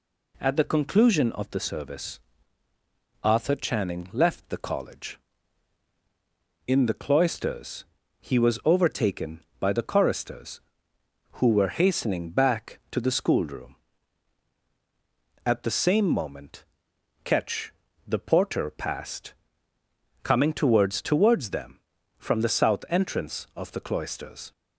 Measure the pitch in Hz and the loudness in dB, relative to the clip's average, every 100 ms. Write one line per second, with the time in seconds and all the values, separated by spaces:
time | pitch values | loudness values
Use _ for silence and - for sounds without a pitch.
0 | _ _ _ _ 135 143 143 151 139 202 | _ _ _ _ -2 0 0 0 2 6
1 | 240 170 120 - 104 - - 80 71 69 | 6 4 0 -2 -6 -4 -4 -6 -8 -10
2 | - - _ _ _ _ _ _ _ _ | -10 -14 _ _ _ _ _ _ _ _
3 | _ _ 110 113 - 139 - 113 92 90 | _ _ 0 2 0 -4 -2 -2 -2 -4
4 | 85 113 170 - _ 92 - 71 65 - | -6 0 0 0 _ -8 -4 -4 -6 -14
5 | - - _ _ _ _ _ _ _ _ | -14 -14 _ _ _ _ _ _ _ _
6 | _ _ _ _ _ _ - 135 117 - | _ _ _ _ _ _ 0 2 2 0
7 | - 143 170 - 80 62 65 - - _ | 2 2 2 0 -4 -6 -10 -14 -16 _
8 | _ _ - 123 120 107 156 180 180 - | _ _ 0 4 4 2 2 4 2 2
9 | 107 - 80 82 _ _ 95 101 - 202 | -2 0 -8 -8 _ _ 0 0 0 2
10 | 165 - - 62 60 - _ _ _ _ | 2 0 -6 -12 -14 -18 _ _ _ _
11 | _ _ _ - 127 104 95 - 190 - | _ _ _ 0 2 4 2 2 2 2
12 | 113 90 85 92 135 110 - - _ - | -2 -4 -2 0 0 0 -6 -20 _ -2
13 | 123 - - 127 78 67 65 - _ _ | 0 0 2 2 0 -6 -14 -20 _ _
14 | _ _ _ _ _ _ _ _ _ _ | _ _ _ _ _ _ _ _ _ _
15 | _ _ _ _ - - 117 - 180 214 | _ _ _ _ -4 -2 -2 0 2 2
16 | 196 104 76 69 71 - _ _ _ _ | 2 0 -2 -10 -16 -20 _ _ _ _
17 | _ _ - 131 - - - _ _ _ | _ _ 0 0 0 -10 -10 _ _ _
18 | - 104 - 165 202 - 76 - 85 69 | -4 -4 2 2 4 -2 -4 -6 -6 -6
19 | - - - _ _ _ _ _ _ _ | -8 -12 -12 _ _ _ _ _ _ _
20 | _ _ - 123 151 156 139 113 98 - | _ _ 0 2 2 2 4 4 4 0
21 | - 151 214 220 113 78 - - _ _ | -2 2 4 2 -2 -8 -8 -20 _ _
22 | _ _ - 110 113 - 117 101 - 180 | _ _ -2 0 0 2 2 2 -2 -2
23 | 190 98 76 - - - 92 - - 90 | 0 -4 -6 -10 -12 -12 -8 -8 -4 -4
24 | 78 - 69 - - _ _ | -4 -8 -12 -14 -18 _ _